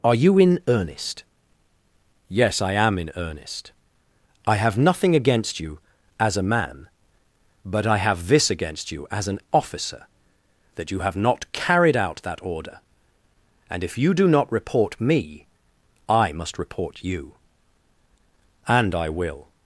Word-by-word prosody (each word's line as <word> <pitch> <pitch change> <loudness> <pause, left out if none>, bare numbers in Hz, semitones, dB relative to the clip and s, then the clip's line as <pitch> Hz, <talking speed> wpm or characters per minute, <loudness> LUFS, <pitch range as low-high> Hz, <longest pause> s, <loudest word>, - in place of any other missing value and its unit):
'Are 120 0 +5
you 185 +11 +6
in 180 -2 +7
earnest?' 95 -12 -2 1.0
'Yes, - - +2
I 95 0 -1
am 105 -1 +3
in 80 -3 -7
earnest. 80 -4 -9 0.8
I 110 - +4
have 110 +1 +1
nothing 180 +5 +4
against 120 - +2
you 80 -2 -11 0.4
as 110 -2 +1
a 100 - -1
man, 95 - -2 0.7
but 105 +2 -3
I 110 -1 +3
have 95 -4 -1
this 150 +3 +6
against 80 -1 -5
you - - -11
as 105 -1 -4
an 100 0 -4
officer - - -1 0.7
that - - -9
you 95 0 -5
have 100 -1 -2
not 115 +5 0
carried 175 -3 +4
out 90 -6 -2
that - - -8
order, 85 -4 -9 0.9
and 90 - -6
if 90 - -7
you 155 +10 +3
do 195 0 +5
not 145 -7 +4
report 115 - -1
me 75 0 -1 0.6
I 110 -5 +4
must 80 +2 -9
report - - -8
you. 90 0 -7 1.3
And 120 -6 +3
I 85 -2 -2
will.' 85 +2 -7
105 Hz, 145 wpm, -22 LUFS, 90-120 Hz, 1.3 s, in